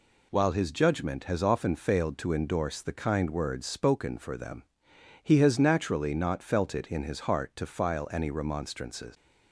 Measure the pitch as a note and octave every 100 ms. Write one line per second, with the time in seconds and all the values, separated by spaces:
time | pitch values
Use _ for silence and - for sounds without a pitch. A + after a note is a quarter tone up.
0 | _ _ _ G2 G2 F2+ E2+ D2+ D#3+ D#3
1 | D2+ C2+ - F2 G2 A2+ - D#2+ - F#2+
2 | D#2+ D2 F2+ D#2 D2+ F2 D2 - - -
3 | A#2 G2+ E2+ E2 D2+ C2 - - C#3 C3+
4 | C#2 A#1+ - B1+ B1 C2 _ _ _ -
5 | - - - D3+ C#3+ B2 C#3+ D#3+ - E2
6 | D2 D2 F2 F#2 - A2+ F#2 D2+ - D#2+
7 | C#2+ C#2+ - E2 C2+ - F#2 - F2+ D#2+
8 | D2 E2+ D#2 D2+ D2 D2 C#2+ - B1 -
9 | A#1+ - _ _ _